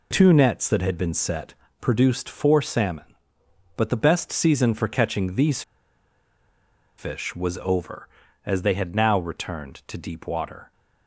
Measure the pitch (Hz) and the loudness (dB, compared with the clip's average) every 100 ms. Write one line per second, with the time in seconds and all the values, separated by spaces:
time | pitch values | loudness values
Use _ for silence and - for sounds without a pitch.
0 | _ - 190 156 131 - - 101 92 87 | _ 6 8 8 6 2 -2 0 0 -2
1 | 87 - - 80 - - _ _ - 117 | -4 -2 -4 -6 -8 -20 _ _ 0 4
2 | 131 120 - - 147 151 - - 98 80 | 2 2 -8 -2 2 2 2 -2 -2 -4
3 | - _ _ _ _ _ _ - 110 117 | -14 _ _ _ _ _ _ -4 -2 2
4 | 147 175 - - 165 139 120 110 - - | 2 2 -2 0 2 2 2 0 -2 0
5 | 113 - 92 98 156 131 - _ _ _ | 0 0 -2 0 0 -2 -8 _ _ _
6 | _ _ _ _ _ _ _ _ _ _ | _ _ _ _ _ _ _ _ _ _
7 | - 73 - 90 90 87 95 92 - - | -10 -8 -10 -4 -4 -2 0 0 -2 -16
8 | - _ _ _ - 95 98 92 87 101 | -18 _ _ _ -4 0 0 0 -2 0
9 | 110 101 85 - - 82 69 - - 85 | 2 2 -2 -8 -8 -8 -10 -16 -14 -12
10 | - 80 - 82 78 - - _ _ _ | -10 -10 -6 -6 -6 -12 -20 _ _ _